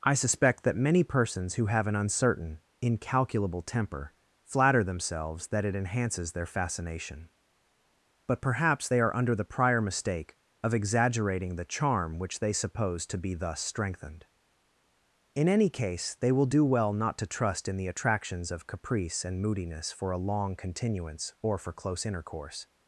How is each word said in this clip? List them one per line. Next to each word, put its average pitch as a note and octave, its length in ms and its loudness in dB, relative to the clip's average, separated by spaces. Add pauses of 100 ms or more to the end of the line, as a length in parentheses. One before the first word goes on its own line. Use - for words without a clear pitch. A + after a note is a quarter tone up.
I C#3 120 6
suspect - 480 2
that - 120 2
many D#3 280 6
persons G2 520 0
who A2+ 120 2
have A2 180 2
an G#2 100 0
uncertain, G2+ 640 0 (200)
incalculable A2+ 800 0
temper D#2 540 -4 (280)
flatter C3+ 400 6
themselves E2 640 -4
that G#2 180 0
it G2 100 0
enhances F#2+ 560 -4
their F2 160 -4
fascination; E2 840 -6 (960)
but B2+ 160 -2
perhaps C#3+ 480 0
they B2 140 4
are A#2 140 2
under A#2+ 200 2
the G2+ 80 -2
prior B2+ 380 2
mistake F#2 560 -4 (260)
of A2+ 100 2
exaggerating G#2 840 2
the F2 80 -6
charm F#2 520 0
which F2+ 220 -6
they G#2+ 140 0
suppose F#2+ 540 -2
to - 100 -6
be F#2 180 -2
thus E2 240 -4
strengthened; E2 680 -6 (1080)
in D#3 140 2
any G#3 200 4
case F#2 460 -4
they B2 160 2
will C3 160 4
do D3 180 4
well A#2+ 280 4
not G#2+ 260 0
to G2+ 80 -2
trust - 400 -2
in F#2+ 80 -2
the F#2+ 140 -2
attractions F2+ 640 -2
of E2 160 -8
caprice G2 560 -4
and F#2 180 -4
moodiness F2 480 -4
for F#2+ 220 -4
a F2+ 60 -2
long G2 360 -2
continuance F2+ 880 -6
or G#2 160 0
for F2 140 -8
close F#2+ 340 -6
intercourse. E2 640 -8 (200)